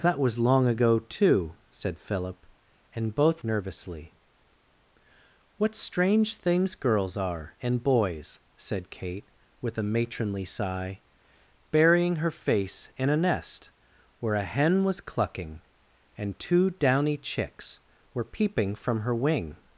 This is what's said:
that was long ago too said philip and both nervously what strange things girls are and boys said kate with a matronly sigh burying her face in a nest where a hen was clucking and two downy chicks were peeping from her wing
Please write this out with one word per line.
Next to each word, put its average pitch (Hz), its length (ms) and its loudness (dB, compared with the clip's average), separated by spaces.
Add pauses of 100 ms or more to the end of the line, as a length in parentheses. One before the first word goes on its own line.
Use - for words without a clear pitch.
that 170 160 2
was 120 220 0
long 127 260 4
ago 117 320 4
too 113 560 2 (160)
said - 300 -6
philip 92 440 -6 (520)
and 113 180 -4
both 156 300 2
nervously 95 720 -6 (1400)
what 214 160 0
strange 214 640 2
things 180 380 0
girls 101 400 0
are 87 460 -4
and 123 220 -2
boys 104 580 0 (160)
said 92 320 -6
kate 92 420 -8 (300)
with 117 160 -4
a 110 60 -2
matronly 104 640 -2
sigh 92 540 -6 (680)
burying 170 460 4
her 160 140 -2
face - 680 -2
in 131 140 0
a 151 80 2
nest - 520 -2 (500)
where 110 140 0
a 101 100 0
hen 156 400 2
was 190 180 -2
clucking 80 580 -4 (560)
and 101 220 -6
two 180 320 2
downy 147 480 2
chicks - 640 -8 (340)
were 117 100 -4
peeping 110 520 -2
from 113 260 -2
her 120 120 -2
wing 117 440 -2 (200)